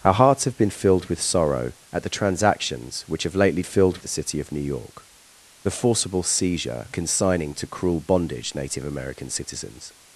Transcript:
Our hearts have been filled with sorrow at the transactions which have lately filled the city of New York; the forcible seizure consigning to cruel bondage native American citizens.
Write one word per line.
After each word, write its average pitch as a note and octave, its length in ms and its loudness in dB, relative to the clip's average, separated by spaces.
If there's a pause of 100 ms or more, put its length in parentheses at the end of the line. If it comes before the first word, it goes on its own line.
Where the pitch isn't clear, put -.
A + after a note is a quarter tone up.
Our F#2+ 100 6
hearts C3 320 6
have B2+ 120 -4
been G#2 140 4
filled F#2 340 4
with - 160 -4
sorrow C#2 520 0 (200)
at E2+ 80 -2
the - 80 -6
transactions F2+ 920 0
which D#2 200 -6
have E2 120 -4
lately F#2 280 4
filled F#2 380 4
the - 60 -12
city - 300 -6
of C#2+ 140 -8
New D2 80 -4
York; C#2+ 460 -8 (560)
the F#2+ 80 0
forcible G2 520 2
seizure D#2 680 -2
consigning E2+ 640 0
to - 140 -6
cruel F2 320 0
bondage D2+ 560 0
native C#2 280 -6
American C2+ 460 -8
citizens. - 600 -10 (240)